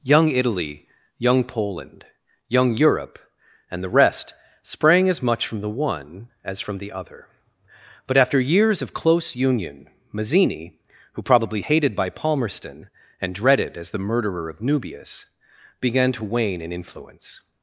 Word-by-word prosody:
Young 150 +4 +6
Italy, 100 - -2 0.3
Young 125 +1 +4
Poland, 110 -7 -7 0.4
Young 125 -1 +3
Europe, 155 +5 +2 0.5
and 90 0 -7
the 95 - -5
rest - - +4 0.3
sprang 175 +5 +5
as 185 -5 +1
much 120 -2 0
from 110 -3 -6
the 105 - -4
one 105 - -5
as 95 0 -4
from 100 -1 -5
the 100 +1 -10
other. 95 -2 -12 0.8
But 130 - +2
after 135 +1 +5
years 190 +9 +3
of - - -7
close 165 -3 +2
union, 115 - -2 0.2
Mazzini, 110 - +1 0.4
who - - -8
probably 115 -4 +3
hated 145 -2 +1
by 90 -1 -1
Palmerston, 135 - -3 0.3
and 90 -1 -4
dreaded 130 +4 +2
as 85 0 -5
the 110 - -5
murderer 100 -5 -2
of 80 - -14
Nubius, 140 +2 -3 0.6
began 130 +1 +2
to 110 -3 -7
wane 105 -5 -2
in 80 +1 -9
influence. 90 0 -10
120 Hz, 145 wpm, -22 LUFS, 95-135 Hz, 0.8 s, Young